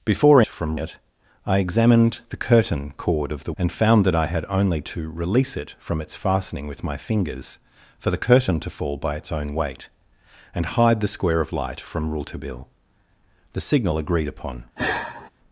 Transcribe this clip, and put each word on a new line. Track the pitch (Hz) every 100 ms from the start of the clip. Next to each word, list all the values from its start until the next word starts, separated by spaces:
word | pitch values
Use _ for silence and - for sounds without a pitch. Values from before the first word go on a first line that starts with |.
Before | - 98 147 143 110
from | - 78
it | 76 78 - _ _ _ _ -
I | 98
examined | 90 95 117 117 117 - _
the | -
curtain | - 117 104 73 73 -
cord | - 80 71
of | 73
the | - 80
and | 90
found | - 110 113
that | 95
I | 82 78
had | 82 80
only | 98 101 80
to | - 87 80
release | 80 85 117 131 80
it | 73 -
from | - 78
its | 78
fastening | - 101 95 - 71 73
with | 71
my | 80 71
fingers | - 107 80 67 - - _ _ _ _
for | -
the | 87
curtain | - 127 107 80
to | 87
fall | - 73 71
by | 76
its | 76 -
own | 80 73
weight | 73 73 65 - _ _ _ _ - -
and | 92
hide | 78 - 117 113
the | 107
square | - 90 82
of | 76
light | 78 64 65
from | - 78 78
Rouletabille | 78 71 73 69 64 65 _ _ _ _ _ _ _ _
the | 95
signal | - 147 104 80
agreed | 76 85 73
upon. | - 71 62 58 - - - - - - _ _